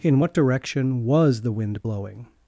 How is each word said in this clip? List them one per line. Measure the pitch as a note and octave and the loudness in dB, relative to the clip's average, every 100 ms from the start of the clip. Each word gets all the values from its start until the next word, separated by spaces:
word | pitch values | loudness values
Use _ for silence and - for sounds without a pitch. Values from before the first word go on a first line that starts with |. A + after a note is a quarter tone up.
In | E3+ C3+ | 4 4
what | E3+ | 2
direction | - C3+ C3 - C#3 C3 B2+ | 2 2 0 -4 -4 -2 -2
was | A#2 D3+ D#3 A2+ | 0 4 4 2
the | A#2 | -2
wind | G#2+ G#2+ G#2 | -2 -4 -4
blowing | A2+ G#2 G2+ G2+ A#2 _ | -6 -6 -8 -14 -20 _